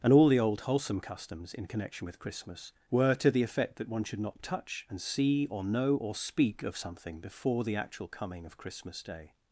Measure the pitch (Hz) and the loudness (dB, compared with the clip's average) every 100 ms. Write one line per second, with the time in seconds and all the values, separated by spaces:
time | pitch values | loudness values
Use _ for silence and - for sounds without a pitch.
0 | 123 139 156 127 110 107 - 139 - 95 | 10 10 10 8 4 0 0 -2 0 -4
1 | - 95 - 82 87 - 95 110 101 - | -4 -12 -10 -10 -10 -10 -6 -6 -6 -8
2 | 87 - - - - 87 - _ _ 123 | -10 -8 -10 -10 -12 -14 -16 _ _ 4
3 | 135 131 147 127 117 - 123 - 110 110 | 4 6 4 4 0 0 -2 -4 -4 -4
4 | 107 104 107 - - 185 - - - 92 | -4 -4 -6 -6 -8 -8 -8 -12 -10 -10
5 | - - 139 143 143 101 98 113 135 143 | -6 0 2 2 -2 -4 0 0 2 0
6 | 110 104 - - 123 - 104 - 90 90 | -2 -6 -4 2 2 2 -8 -6 -10 -10
7 | 85 80 95 - 135 120 113 104 - - | -10 -10 -12 -4 -2 0 0 -2 -6 -10
8 | 101 - 98 87 82 - 92 - 92 - | -12 -8 -8 -8 -14 -12 -12 -12 -12 -12
9 | - 82 78 _ _ | -12 -14 -14 _ _